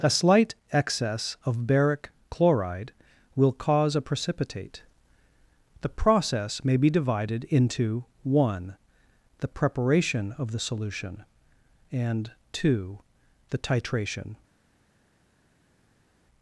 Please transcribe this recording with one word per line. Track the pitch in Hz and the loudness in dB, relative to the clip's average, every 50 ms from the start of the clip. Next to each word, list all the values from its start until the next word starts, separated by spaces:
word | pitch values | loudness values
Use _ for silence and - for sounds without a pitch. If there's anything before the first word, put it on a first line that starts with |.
| - | 2
A | 139 | 2
slight | - - - 175 190 220 226 220 - _ _ _ - | 2 4 4 6 6 6 4 2 -2 _ _ _ -2
excess | 147 139 - - - 123 107 107 110 - - - _ _ | 0 0 0 -4 -4 -2 -4 -4 -4 -6 -8 -10 _ _
of | 131 120 117 120 | -4 -2 -2 0
baric | 113 135 139 143 147 147 143 - - _ _ _ _ | 2 4 4 4 2 0 -2 -8 -20 _ _ _ _
chloride | - - 170 175 156 110 92 90 87 92 107 135 _ _ _ _ _ _ _ _ _ | 0 4 4 4 4 4 0 -4 -6 -8 -10 -14 _ _ _ _ _ _ _ _ _
will | 131 135 135 | 4 4 4
cause | 123 - - - 147 147 151 151 143 | 4 0 0 2 2 4 2 2 0
a | 151 | -2
precipitate. | 131 - 147 - - - 170 - - - - 101 95 - - - - _ _ _ _ _ _ _ _ _ _ _ _ _ _ _ _ _ _ - | -2 -2 -6 -4 -4 -6 -4 -4 -6 -6 -6 -14 -14 -14 -18 -20 -20 _ _ _ _ _ _ _ _ _ _ _ _ _ _ _ _ _ _ -8
The | - 139 | -8 -8
process | - - - 220 220 202 - - 131 110 104 107 - - - | -4 0 2 4 4 4 2 0 -4 -4 -4 -6 -8 -4 0
may | 131 131 | 0 2
be | 127 135 156 | 4 2 2
divided | 151 175 143 127 113 104 107 107 113 117 - - | 2 2 0 0 -2 -2 -2 -4 -4 -6 -2 2
into | 160 131 123 117 - - 123 110 110 120 123 _ _ _ - | 4 4 4 4 2 -2 -2 -2 -2 -4 -6 _ _ _ -4
(one) | 135 135 147 139 113 101 92 90 95 98 _ _ _ _ _ _ _ _ _ _ _ _ _ | 0 2 2 2 2 0 -4 -8 -12 -14 _ _ _ _ _ _ _ _ _ _ _ _ _
the | - | -10
preparation | - - - 147 135 - 135 123 127 147 175 170 - - 117 101 98 117 - | -8 -4 -2 -2 -2 0 0 2 2 2 2 2 0 -4 -4 -4 -6 -6 -6
of | 135 110 110 | -6 -6 -6
the | 110 | -6
solution, | - - 120 107 110 104 101 - - 95 90 107 - _ _ _ _ _ _ _ _ _ _ _ _ _ | -6 -6 -6 -6 -6 -6 -8 -8 -10 -12 -12 -14 -18 _ _ _ _ _ _ _ _ _ _ _ _ _
and | - 127 120 117 113 113 110 113 - _ _ _ - | -4 -4 -2 -2 -2 -2 -4 -6 -12 _ _ _ -8
(two) | - - 156 127 104 92 92 101 - _ _ _ _ _ _ _ _ _ _ | 0 2 2 2 2 -2 -8 -12 -16 _ _ _ _ _ _ _ _ _ _
the | - | -6
titration. | 120 - - 135 120 - - - 117 104 - - 101 98 104 107 _ _ _ _ _ _ _ _ _ _ _ _ _ _ _ _ _ _ _ _ _ _ _ _ _ _ _ _ _ _ _ _ _ _ _ _ _ _ _ _ _ | -6 -2 -2 -2 -2 -2 -2 -4 -4 -4 -6 -8 -10 -10 -12 -14 _ _ _ _ _ _ _ _ _ _ _ _ _ _ _ _ _ _ _ _ _ _ _ _ _ _ _ _ _ _ _ _ _ _ _ _ _ _ _ _ _